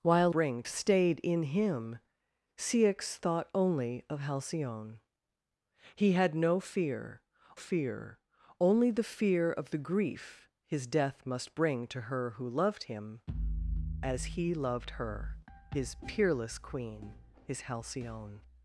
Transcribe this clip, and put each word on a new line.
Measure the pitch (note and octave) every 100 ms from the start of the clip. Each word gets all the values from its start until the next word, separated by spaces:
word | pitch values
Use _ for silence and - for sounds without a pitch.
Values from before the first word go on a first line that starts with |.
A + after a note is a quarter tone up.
While | E3+ E3+ F3
bring | D#3+ D3+ A#2+ -
stayed | - - F#3+ F3 D#3+
in | F3 E3+
him, | D3 E3 G#3+ C3+ A2+ A#2 _ _ _ _ _ -
Ceyx | - A#3 G#3+ G3 - -
thought | F3+ E3+ -
only | G3 F#3 D#3 A#2+ B2 -
of | D3+
Halcyone. | C#3+ C#3 - E3 C3+ A2 A2 A2 _ _ _ _ _ _ _ _ - -
He | G3+
had | F3+ F#3
no | D#3 E3 F3+
fear | - G3 D#3+ A2+ A2+ A2 _ _ _
fear, | - - F3 C3 G#2+ G#2+ - _ _ _ -
only | F3+ A3 A#3+
the | A3
fear | A3 - G#3 F3 E3+
of | - D3+
the | D#3+
grief | C#3+ F#3+ E3+ - - - _ _ _
his | D3+ B2
death | D3+ C#3 - C3
must | B2+ -
bring | - D#3+ B2+ A#2+
to | C3
her | A2+ C3 B2
who | A2+ B2
loved | B2+ G3 G#3
him | - A2 G#2+ A2+ - - - - - - - -
as | C3 B2+ -
he | - E3+
loved | E3 C3+ B2 -
her, | - A#2 G#2 - - - - -
his | C#3+ B2 - -
peerless | - G3 C3+ A2+ -
queen, | - C#3 A#2 G#2+ G#2 G#2+ - - -
his | C3
Halcyone. | - A#2 A2 C3+ A#2 A2 G#2+ G2+ - -